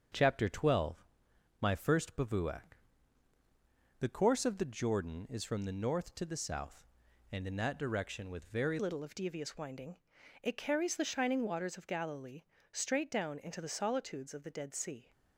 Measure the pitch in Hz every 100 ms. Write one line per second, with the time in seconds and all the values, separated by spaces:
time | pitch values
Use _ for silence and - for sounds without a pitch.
0 | _ - 135 - 104 - 151 117 78 -
1 | - _ _ _ _ _ 104 95 - 160
2 | - - 120 104 80 69 - - _ _
3 | _ _ _ _ _ _ _ _ _ _
4 | 127 - 208 254 254 196 156 117 120 107
5 | 85 82 95 120 - 107 98 95 110 170
6 | - - 170 160 - 73 71 - - _
7 | - _ - 98 92 98 117 147 135 107
8 | 95 - 95 87 - 113 143 160 185 156
9 | 151 - 185 160 147 - 143 131 131 180
10 | _ - - - - 240 - 302 339 -
11 | 311 - 254 262 226 165 180 185 - 170
12 | 160 147 131 143 _ _ _ - - 269
13 | 311 220 160 143 165 170 160 - 202 254
14 | - 143 135 147 156 151 143 - - 120
15 | - _ _